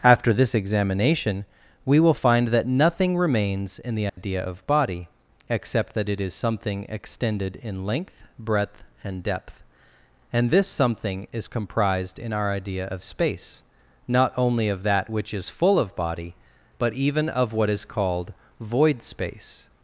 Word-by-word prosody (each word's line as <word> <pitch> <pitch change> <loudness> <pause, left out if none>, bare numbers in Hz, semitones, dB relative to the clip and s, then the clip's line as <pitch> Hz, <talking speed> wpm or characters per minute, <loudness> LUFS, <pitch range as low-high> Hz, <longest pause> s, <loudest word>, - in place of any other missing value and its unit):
After 125 -1 +8
this 125 +1 +3
examination 100 - +1 0.4
we 140 +3 +6
will 165 0 +7
find 120 -3 +4
that 120 +1 +2
nothing 170 +8 +3
remains 100 - 0
in 120 -2 -6
the 105 -1 -1
idea 95 -1 -4
of 90 0 -9
body, 120 - +1 0.4
except - - 0
that 105 -1 -1
it 100 0 -2
is 95 -2 -2
something 105 -3 -2
extended 105 -2 -3
in 95 -4 -7
length, 160 - -4 0.2
breadth, 110 -3 -2 0.2
and 95 -2 -7
depth; - - -5 0.7
and 120 0 +2
this 195 +2 +6
something 110 - +1
is 115 -2 -4
comprised 95 -4 -1
in 115 -2 -7
our 105 -1 0
idea 95 -1 -4
of 95 -1 -8
space, - - -2 0.5
not 125 +1 +4
only 120 -4 +2
of 95 -1 -4
that 100 +1 +1
which 110 -1 -4
is 100 -2 -2
full 185 +2 +4
of 100 -3 -2
body, 85 0 -5 0.4
but 120 -2 0
even 145 +4 +1
of 125 -7 0
what 110 -1 +2
is 105 0 -1
called 90 -4 -3 0.3
void 125 +4 +2
space. - - -4
110 Hz, 155 wpm, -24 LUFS, 95-125 Hz, 0.7 s, After